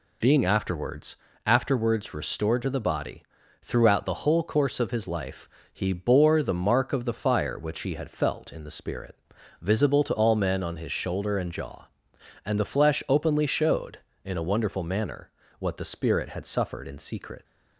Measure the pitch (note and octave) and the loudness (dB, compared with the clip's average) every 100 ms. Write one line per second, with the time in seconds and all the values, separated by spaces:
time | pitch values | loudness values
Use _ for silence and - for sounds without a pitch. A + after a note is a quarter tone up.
0 | _ _ A#2+ D3 F#2 G#2+ - D#2+ C#2+ C#2+ | _ _ 4 4 4 2 0 -4 -4 -6
1 | - - _ _ - A#2+ - B2+ A2+ A2+ | -10 -12 _ _ 2 2 2 0 2 0
2 | - D#2 - - G#2 B2 B2+ C3 F#2+ D#2 | -2 -8 -6 -2 0 0 -2 -2 -2 -2
3 | C2+ G1+ _ _ _ _ - A#2+ A2+ G2+ | -6 -12 _ _ _ _ 0 6 6 6
4 | - F2 D3 E3 E3 D3+ C#3 - A2+ A#2 | 0 -2 0 0 2 0 0 -2 -2 -2
5 | G#2+ E2+ C2+ - - - _ - F#2+ F2+ | -4 -6 -6 -12 -20 -20 _ -4 -2 0
6 | A#2 C3 D3+ D#3 B2 F2+ F#2 B2 B2+ C3 | 4 6 6 4 0 0 2 2 0 -4
7 | B2 A2 C3+ A#2 C#2+ A1+ D#2+ - G2 D2+ | -4 -2 0 0 0 -4 -8 -6 -6 -6
8 | D#2 - - - - D#2 D2+ - - C2 | -8 -2 -2 -2 -12 -12 -8 -8 -6 -8
9 | A1 - _ - - _ F2 A2 C#3 C#3+ | -10 -18 _ -20 -20 _ 2 4 4 4
10 | D3 - A2+ G#2+ F#2+ F#2+ F2 E2 D#2 - | 2 2 4 4 2 0 -2 -4 -6 -6
11 | F#2 F#2 G#2 G2+ F2+ E2+ B1 - - _ | -2 -2 -2 -2 -2 -4 -8 -10 -20 _
12 | _ _ - - - G#2 G2+ C#3 D3 C#3+ | _ _ -20 -14 -4 -2 0 4 4 2
13 | - D3 D#3+ D3+ D3+ - D#3 F2+ G1+ - | 0 2 2 0 0 0 2 0 -2 -16
14 | _ _ F#2+ F2+ E2 G#2+ G#2+ F#2+ E2 G2 | _ _ -6 -4 0 0 0 -2 -2 -2
15 | F#2+ G1+ - _ _ _ F#2 - D#2+ - | -4 -8 -16 _ _ _ -6 -4 -6 -2
16 | B2 F#2 C2+ E2 - - A#2 A#1 C#2 D2 | 2 2 0 -8 -4 -2 -2 -6 -10 -10
17 | - G2+ - - _ _ _ | -8 -8 -10 -16 _ _ _